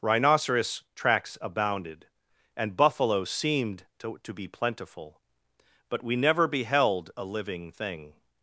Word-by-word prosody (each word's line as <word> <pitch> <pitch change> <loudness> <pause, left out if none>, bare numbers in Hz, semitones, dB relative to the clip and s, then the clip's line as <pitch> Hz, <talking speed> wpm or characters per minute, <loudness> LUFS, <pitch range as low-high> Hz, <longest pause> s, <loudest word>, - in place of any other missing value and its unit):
Rhinoceros' 125 +2 +3
tracks - - +1
abounded, 95 -6 -4 0.5
and 105 -4 -4
buffalo 115 -8 +4
seemed 110 - -1
to 115 0 -8
to - - -10
be 100 -3 -10
plentiful, 115 -10 -6 0.7
but - - -3
we 120 0 -2
never 160 +6 +4
beheld 125 - +1
a - - -7
living 95 -4 -7
thing. 80 -6 -9
110 Hz, 120 wpm, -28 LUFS, 95-130 Hz, 0.7 s, buffalo